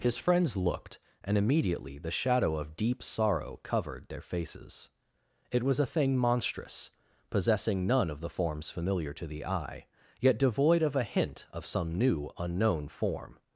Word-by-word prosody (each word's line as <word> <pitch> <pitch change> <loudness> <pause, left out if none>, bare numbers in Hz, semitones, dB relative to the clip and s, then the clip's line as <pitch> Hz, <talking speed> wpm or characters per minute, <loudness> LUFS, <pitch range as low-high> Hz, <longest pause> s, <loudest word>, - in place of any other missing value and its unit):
His 120 -1 +2
friends 175 - +3
looked, 90 -2 -2 0.3
and 100 +2 +1
immediately 100 - +1
the 80 - -6
shadow 125 -4 +2
of 75 +1 -7
deep 115 +7 -1
sorrow 105 -9 0
covered - - -3
their - - -7
faces. 85 -2 -7 0.6
It 125 0 +2
was 135 +2 +2
a 145 - +4
thing 135 -1 +1
monstrous, 120 -1 0 0.4
possessing 100 -1 +2
none 115 -4 +3
of 75 -2 -7
the 85 +1 -5
forms 80 -4 -3
familiar 85 -4 -2
to 85 - -8
the 75 -1 -8
eye, 90 -6 -4 0.3
yet 130 +1 +5
devoid 140 +6 +4
of 150 -3 +1
a 135 - +3
hint 110 - -2
of - - -7
some 85 +2 -1
new 115 - +2
unknown 85 -2 0
form. - - -4
100 Hz, 165 wpm, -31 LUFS, 85-125 Hz, 0.6 s, yet